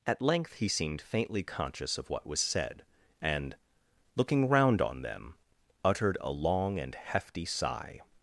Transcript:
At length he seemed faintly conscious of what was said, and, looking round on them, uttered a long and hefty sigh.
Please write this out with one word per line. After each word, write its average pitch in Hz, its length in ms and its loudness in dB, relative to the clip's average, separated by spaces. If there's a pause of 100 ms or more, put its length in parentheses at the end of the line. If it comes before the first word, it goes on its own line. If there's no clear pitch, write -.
At 120 160 0
length 160 340 0
he 107 140 0
seemed 76 340 -2
faintly 110 420 -2
conscious - 540 -6
of - 160 -6
what - 160 -4
was 73 140 -2
said, - 440 -2 (380)
and, 71 340 -2 (600)
looking 135 320 4
round 135 340 6
on 64 200 -2
them, 53 340 -10 (480)
uttered 98 360 4
a - 120 -4
long 92 480 2
and 65 140 -6
hefty - 520 -4
sigh. - 540 -4 (220)